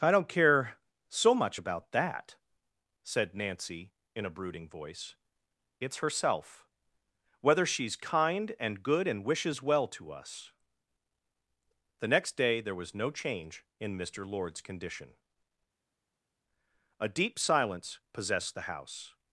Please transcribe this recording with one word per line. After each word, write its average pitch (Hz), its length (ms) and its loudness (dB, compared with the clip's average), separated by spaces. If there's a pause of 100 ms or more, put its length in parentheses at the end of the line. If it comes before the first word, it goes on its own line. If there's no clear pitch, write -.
I 156 60 6
don't 190 200 4
care 143 500 4 (300)
so 233 260 6
much 131 240 0
about 87 340 -6
that,' - 460 -2 (680)
said 98 320 0
Nancy 92 560 -6 (240)
in 110 100 -4
a 92 60 -4
brooding 85 380 -8
voice. 80 480 -12 (640)
'It's 131 160 -8
herself, - 720 -2 (720)
whether 156 240 6
she's 120 320 -2
kind 175 640 0
and 104 200 -2
good 160 280 2
and 101 160 -2
wishes 151 360 0
well 139 280 2
to 78 240 -12
us. - 400 -14 (1500)
The 113 80 -4
next 160 300 2
day 117 240 2
there 101 180 -4
was 87 160 -8
no 113 160 -2
change 90 540 -8 (160)
in 101 160 -4
Mister 92 280 -8
Lord's 95 360 -6
condition; 85 560 -10 (1800)
a 110 80 0
deep 175 300 0
silence 117 600 0 (120)
possessed 95 440 -2
the 90 60 -8
house. 73 520 -10 (200)